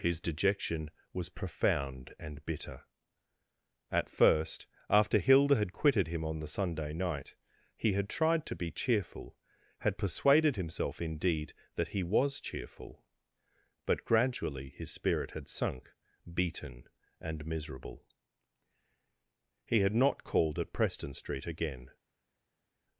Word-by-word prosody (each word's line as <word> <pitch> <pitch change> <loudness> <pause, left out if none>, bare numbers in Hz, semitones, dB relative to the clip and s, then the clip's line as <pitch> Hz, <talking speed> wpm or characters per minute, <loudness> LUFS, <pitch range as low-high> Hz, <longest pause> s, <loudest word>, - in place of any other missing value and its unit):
His 85 -2 +1
dejection 85 -2 0 0.2
was 90 -3 -3
profound 65 -2 -1
and 75 -1 -8
bitter. 80 -1 -6 1.0
At - - +1
first, 80 0 +3 0.2
after 105 0 +5
Hilda 135 +6 +7
had 105 -4 -1
quitted 115 - +3
him 80 -1 -3
on 80 0 -3
the 75 - -5
Sunday 80 -3 -2
night, 80 -4 -3 0.4
he 110 - +2
had 100 +1 -1
tried 160 0 +2
to - - -3
be 85 -1 -4
cheerful, 110 -7 -1 0.4
had - - 0
persuaded 140 - +4
himself 85 -3 -3
indeed 80 -1 -1 0.2
that - - -1
he 95 -2 -2
was 140 +10 +2
cheerful; - - -9 0.8
but - - +1
gradually 110 - +1
his 70 - -5
spirit - - 0
had - - -8
sunk, 65 - -1 0.4
beaten 85 -8 -2 0.3
and 80 -2 -6
miserable. 80 -5 -6 1.6
He 115 - +3
had 100 +1 +3
not 130 +4 +3
called 80 -2 +1
at - - -3
Preston 70 - 0
Street 65 - -5
again. 75 -6 -4
85 Hz, 125 wpm, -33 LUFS, 75-105 Hz, 1.6 s, Hilda